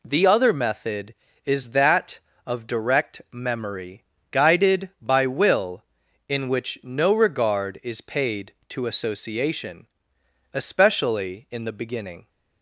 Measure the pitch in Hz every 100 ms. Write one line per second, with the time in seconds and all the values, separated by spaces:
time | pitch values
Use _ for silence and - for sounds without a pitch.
0 | 113 147 185 220 247 151 117 107 113 104
1 | 101 - _ _ - 139 117 139 143 180
2 | - - _ _ - 123 113 117 113 135
3 | - - - 123 123 117 107 98 90 98
4 | _ _ _ 131 151 175 190 190 185 _
5 | 113 135 135 135 202 123 92 90 _ _
6 | _ _ _ 139 131 127 - - 127 131
7 | 175 220 214 131 113 101 98 92 120 113
8 | - 147 131 104 98 _ _ - 120 -
9 | 113 104 - 110 147 151 101 87 - _
10 | _ _ _ _ _ - - - 202 -
11 | 131 110 95 95 _ 120 113 104 113 117
12 | 98 87 _ _ _ _